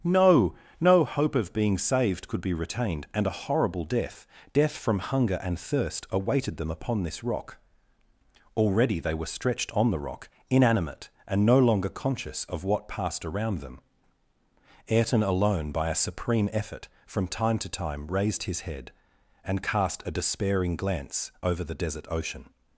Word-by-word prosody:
No! 185 0 +6 0.2
no 180 -1 +8
hope 145 +3 0
of 110 -9 0
being 105 -3 +2
saved 105 -3 +1
could - - -4
be 90 -1 -1
retained, 85 -2 -3
and - - +1
a - - -3
horrible - - 0
death, - - -3 0.3
death 150 +2 +4
from 115 -8 -1
hunger 110 -2 0
and 90 -2 -3
thirst, 85 - -2
awaited 95 +8 -1
them 80 -1 -4
upon 105 +5 -3
this 85 - -6
rock. - - -5 1.0
Already 110 -1 +3
they 80 - -2
were 80 0 -4
stretched 125 -2 -2
on 110 +2 +3
the 85 - -2
rock, 70 - -9 0.2
inanimate, 115 - +3 0.2
and 100 +2 +2
no 125 +4 +8
longer 110 -7 +4
conscious 135 +2 -4
of - - -7
what - - 0
passed - - -4
around 105 -2 -3
them. 65 -3 -13 1.1
Ayrton 115 0 +4
alone, 95 -5 +1
by 80 +2 -1
a 80 - -2
supreme 110 -4 +1
effort, 110 -1 -5 0.2
from 95 - -3
time 110 +3 0
to 95 - -5
time 75 -3 -5
raised 100 +5 0
his 90 -5 -3
head, 75 -9 -10 0.5
and 95 0 -3
cast - - 0
a - - -4
despairing 95 -3 0
glance 90 -5 -3
over 90 0 -1
the 80 - -7
desert 80 -2 -5
ocean. 80 -1 -5
100 Hz, 165 wpm, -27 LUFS, 85-115 Hz, 1.1 s, no